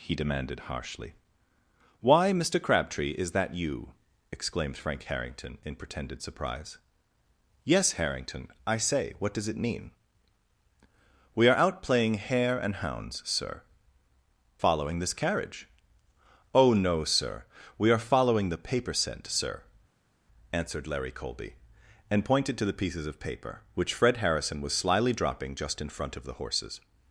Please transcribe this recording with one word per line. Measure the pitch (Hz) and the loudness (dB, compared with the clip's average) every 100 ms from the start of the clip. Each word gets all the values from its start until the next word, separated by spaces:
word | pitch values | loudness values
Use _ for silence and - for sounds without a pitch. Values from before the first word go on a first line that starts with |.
he | - | -4
demanded | 80 73 69 65 64 | -2 0 0 -4 -8
harshly. | - 62 - - 55 - _ _ _ _ _ _ _ _ | -6 -8 -6 -12 -14 -14 _ _ _ _ _ _ _ _
"Why, | 113 156 190 | 6 6 6
Mister | 185 160 175 | 2 0 0
Crabtree, | - 104 76 - 73 | 4 4 4 -2 -4
is | - 90 | -2 -2
that | 98 92 | 0 -2
you!" | 87 80 64 - _ _ _ _ | -2 -4 -4 -10 _ _ _ _
exclaimed | - - 87 73 | -10 -6 -4 -4
Frank | 64 78 71 | -4 -6 -6
Harrington | - 67 62 64 - - | -6 -6 -6 -12 -16 -12
in | 78 | -12
pretended | 69 - - 69 65 | -12 -10 -10 -8 -10
surprise. | - - 67 64 76 - _ _ _ _ _ _ _ _ | -12 -8 -8 -8 -12 -20 _ _ _ _ _ _ _ _
"Yes, | - 185 185 | 2 4 4
Harrington. | - 78 65 65 67 64 _ | 0 -2 -4 -8 -12 -12 _
I | - 110 | -4 -2
say, | - 139 80 - | 0 0 -2 -4
what | 101 | -4
does | 113 107 | -2 -6
it | - 113 | -4 -4
mean?" | 90 - _ _ _ _ _ _ _ _ _ _ _ _ _ _ | -4 -10 _ _ _ _ _ _ _ _ _ _ _ _ _ _
"We | 110 120 | 4 6
are | |
out | 127 175 185 | 8 4 2
playing | - 123 113 | 2 2 4
hare | 107 - 123 123 123 | 0 0 0 2 0
and | 104 95 | -2 -2
hounds, | 80 58 53 - | -4 -4 -8 -10
sir." | - - - - _ _ _ _ _ _ _ _ _ _ | -6 -4 -4 -10 _ _ _ _ _ _ _ _ _ _
"Following | 95 80 73 85 | 2 4 0 -2
this | 87 | -4
carriage." | - 156 196 - - - _ _ _ _ _ _ _ _ | -2 -2 -2 -6 -12 -18 _ _ _ _ _ _ _ _
"Oh, | 131 131 | 6 8
no, | 107 92 80 78 | 6 4 2 0
sir, | - 60 53 - - - - | 0 -2 -8 -14 -20 -20 2
we | 110 | 4
are | 113 113 | 4 4
following | 131 127 110 95 | 4 6 4 2
the | 80 | -2
paper | - 127 90 | -2 -4 -2
scent, | 85 - - - | -2 -4 -6 -6
sir," | - 64 50 - _ _ _ _ _ _ _ - | -4 -4 -8 -16 _ _ _ _ _ _ _ -4
answered | 85 82 80 71 | -4 -2 -6 -2
Larry | 71 65 | -2 -4
Colby, | - 65 57 52 - - - - - _ | -6 -10 -8 -12 -12 -20 -20 -20 -20 _
and | 104 | 0
pointed | - 135 277 113 | 4 2 2 0
to | |
the | 101 - | -2 0
pieces | 92 82 | -2 -2
of | 76 - | -8 -8
paper, | 78 62 - - - | -10 -8 -10 -14 -8
which | - - | -2 -2
Fred | - 120 120 | 4 4 4
Harrison | 95 78 - 76 | 2 2 -2 -4
was | 71 | -4
slyly | - 90 95 123 | -2 2 4 2
dropping | 120 78 65 67 | 0 -2 -2 -8
just | 69 71 - | -6 -6 -6
in | 73 | -8
front | - 73 | -6 -8
of | 69 | -6
the | 65 65 | -12 -8
horses. | 62 - 52 - _ _ _ | -4 -4 -6 -16 _ _ _